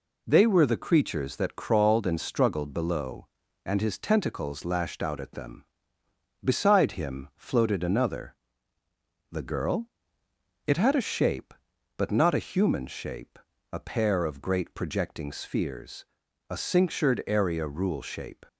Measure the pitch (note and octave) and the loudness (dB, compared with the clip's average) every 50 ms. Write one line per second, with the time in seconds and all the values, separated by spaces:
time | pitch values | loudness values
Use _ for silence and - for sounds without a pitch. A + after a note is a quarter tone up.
0 | _ _ _ _ _ A2 B2 E3+ A3 A#3 G3 F3+ D3+ A2+ A#2 F#2+ - - F3+ D#3 | _ _ _ _ _ 4 6 6 6 6 6 4 6 4 2 -2 2 4 4 4
1 | C3 - - D#2 C#2 C2+ - - G2 - _ - - - A#2 G#2+ G#2 G#2+ A2 A#2 | 4 2 -2 -4 -4 -4 -2 -4 -4 -4 _ -10 -2 2 2 4 4 4 4 2
2 | G2 F#2+ E2+ E2 - - - - C3 A#2 - D#2 D2 D2+ C2+ E2 E2 E2+ E2+ D2+ | 2 0 -2 -2 -4 -6 0 2 2 2 2 -2 -6 -4 -4 -4 -2 0 -2 -2
3 | C2+ C2 A#1+ A1+ - _ _ _ _ _ _ _ _ - G2+ G2 G#2+ A2 - - | -2 -4 -8 -10 -14 _ _ _ _ _ _ _ _ -2 0 0 0 0 -4 -6
4 | - - G#3+ A3 - B2+ - - E2 C#2+ C#2+ - - F2 F2+ F2+ F2 D#2+ - _ | 0 2 2 2 2 -2 -4 -4 -6 -6 -6 -6 -4 -2 -2 0 -2 -4 -4 _
5 | - D#2 D2+ C#2 C#2 - - - B1 A#1 A1+ - - _ _ _ _ _ _ _ | -4 -4 -4 -4 -8 -8 -8 -12 -10 -10 -14 -16 -20 _ _ _ _ _ _ _
6 | _ _ _ _ _ _ _ _ - G2 - - - G3+ G#3 F#3+ D3+ G#2 - - | _ _ _ _ _ _ _ _ -2 -2 -2 2 4 4 4 4 4 2 0 -4
7 | D#2 C#2 C2+ C2+ C2+ - _ _ - - - A#2+ A2+ A2 G#2 E2+ F2 F2 G2 A#2 | -6 -4 -6 -8 -10 -12 _ _ -10 0 2 2 2 2 0 0 0 0 2 0
8 | C3 G2+ D2+ A#1+ A1 B1 _ _ _ _ _ _ _ _ _ _ _ _ _ _ | 0 -2 -2 -8 -10 -12 _ _ _ _ _ _ _ _ _ _ _ _ _ _
9 | _ _ _ _ _ _ D#2+ D#2+ C#2 C2+ D2 C2+ C2+ E2+ A#2+ G#3+ A#3 _ _ _ | _ _ _ _ _ _ -8 -8 -4 -4 -4 -2 0 0 -2 -2 -4 _ _ _
10 | _ _ _ _ _ _ _ _ _ _ _ _ _ - C#3+ D#3 G3 B3+ D#4 C#4+ | _ _ _ _ _ _ _ _ _ _ _ _ _ 0 0 2 4 2 2 2
11 | - - - - D3 G#2 C#2+ C2 - _ - _ _ _ _ _ _ _ _ - | 0 -2 -2 0 0 0 0 -2 -8 _ -20 _ _ _ _ _ _ _ _ -4
12 | G2+ - G#2 A#2 D#3 F3 D#3+ A#2 - - - F3 G#3 F#3 G#2+ C#2 C2 - - - | -2 0 4 4 4 4 2 0 -4 -2 0 2 2 2 2 0 -4 -8 -10 -8
13 | - C#2+ B1+ A#1 A#1+ _ _ - _ _ _ _ _ _ - E2+ _ - - A#2+ | -8 -8 -8 -8 -12 _ _ -20 _ _ _ _ _ _ -10 -10 _ -4 -2 0
14 | A2 G#2+ G2 F2+ E2+ D#2 C#2+ C#2 - F#2+ F#2+ F#2 F2 - _ - - D#2+ - G2+ | 2 2 2 2 0 -2 -4 -6 -2 0 0 0 0 -4 _ -6 -6 -4 -2 -2
15 | F2+ - _ - D2+ C#2+ - - - - - A2+ F2 C#2+ B1+ A#1+ A1+ - - - | -4 -4 _ -6 -6 -6 -6 -8 -10 -4 -2 -2 -2 -2 -4 -8 -12 -14 -16 -18
16 | - _ _ _ _ _ _ _ _ _ F2+ - - - - F3+ F#3 E3 - - | -18 _ _ _ _ _ _ _ _ _ -8 -6 -4 0 2 2 2 2 0 0
17 | D#3 C#3 B2 G2 - - G#2+ G#2+ G2 F2+ E2 E2 D#2+ D2 C#2+ D#2+ F#2+ F#2 D#2+ C2+ | 2 2 2 0 0 0 2 2 2 2 0 0 -2 -4 -2 -2 0 0 0 -2
18 | B1 - - - C#2 A1+ G1+ _ - _ _ | -6 -8 -10 -8 -10 -10 -12 _ -20 _ _